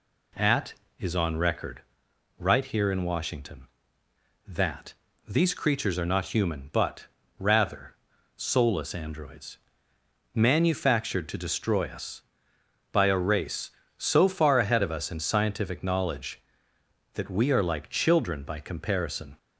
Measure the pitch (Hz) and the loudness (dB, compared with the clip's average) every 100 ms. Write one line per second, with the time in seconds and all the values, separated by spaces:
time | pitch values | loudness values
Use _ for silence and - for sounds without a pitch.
0 | _ _ _ - 104 123 - - _ _ | _ _ _ 0 2 2 0 -18 _ _
1 | 92 87 82 80 85 - 65 60 _ _ | -2 0 0 2 0 0 -10 -12 _ _
2 | _ _ _ _ 92 117 123 107 101 95 | _ _ _ _ 4 4 2 0 0 0
3 | 87 85 80 73 69 67 65 _ _ _ | 0 -2 -4 -8 -10 -16 -18 _ _ _
4 | _ _ _ _ - 90 87 67 - - | _ _ _ _ -10 -2 -2 -2 -16 -20
5 | _ _ - 107 180 - 151 143 101 87 | _ _ -4 0 0 0 -2 0 -2 0
6 | 85 95 - 113 92 73 71 113 90 - | 0 0 0 0 0 -2 -2 0 0 -4
7 | - _ _ _ 98 110 104 - - _ | -20 _ _ _ 2 4 2 -4 -16 _
8 | _ _ _ - - 131 117 90 71 87 | _ _ _ -12 0 2 4 2 -4 -6
9 | 78 73 71 69 - - _ _ _ _ | -6 -8 -10 -14 -18 -20 _ _ _ _
10 | _ _ _ 113 117 156 170 151 139 117 | _ _ _ 2 4 4 2 2 2 2
11 | - 95 78 90 87 - - 101 80 - | 0 -4 -4 -6 -4 -4 0 0 0 -6
12 | - - _ _ _ _ _ _ _ 104 | -12 -14 _ _ _ _ _ _ _ 2
13 | 98 95 90 104 82 - - _ _ _ | 4 4 2 0 0 -8 -12 _ _ _
14 | - 147 185 185 151 131 101 117 92 78 | 2 4 4 4 4 4 4 2 2 -2
15 | - 82 - 107 107 - 90 87 95 92 | -4 -6 0 2 0 -2 -4 -2 -2 0
16 | 92 69 - - _ _ _ _ _ _ | 0 -4 -8 -14 _ _ _ _ _ _
17 | _ - 98 95 135 127 90 78 - - | _ -8 -4 0 2 2 2 -2 -4 -2
18 | - 170 113 73 71 78 - 82 - 95 | 2 2 2 -6 -6 -8 -6 -6 -2 -2
19 | 82 - 71 71 _ | -2 -6 -12 -16 _